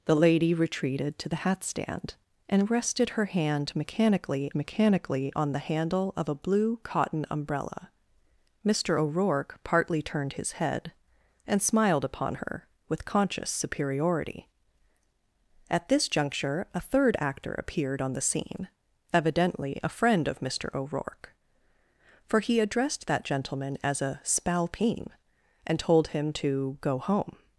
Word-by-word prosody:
The 160 - +5
lady 165 +1 +6
retreated 145 -3 -1
to 170 - -6
the 170 - -2
hat 185 +1 -1
stand, - - -5 0.3
and 200 +1 +4
rested 240 +1 +2
her 215 -2 +1
hand 150 -6 -1
mechanically 155 -4 +1
mechanically 150 -5 +1
on 150 -2 +1
the 140 - -2
handle 170 +5 -1
of 165 - -3
a 150 - -1
blue 210 - +1
cotton 155 -3 -1
umbrella. 145 -2 -5 0.7
Mister 205 -6 +2
O'Rourke 155 0 0
partly 170 -2 +2
turned 145 -3 -4
his - - -4
head - - -3 0.5
and 205 -1 +2
smiled 210 - +4
upon 135 - -3
her - - -9 0.2
with 160 +1 -4
conscious 200 -3 0
superiority. 150 +3 -2 1.2
At 170 0 -1
this 280 +2 +5
juncture 145 +2 -1
a 180 - -2
third 265 +3 +3
actor 140 -2 -4
appeared 140 -5 -3
on 130 -1 -2
the 135 - -5
scene, 190 +7 -1 0.4
evidently 165 -4 +2
a 160 - 0
friend 215 -10 +3
of - - -4
Mister 130 0 -4
O'Rourke, 135 +1 -7 0.9
for 220 - +4
he 230 +2 +2
addressed 240 +7 0
that 145 - 0
gentleman 135 -1 -3
as 140 0 +1
a 135 0 -4
"spalpeen," 175 +5 +1 0.6
and 160 - +1
told 160 -2 +5
him 150 -1 -2
to 135 -2 -2
go 135 -3 -1
home. 200 +7 -1
160 Hz, 140 wpm, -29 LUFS, 145-195 Hz, 1.2 s, lady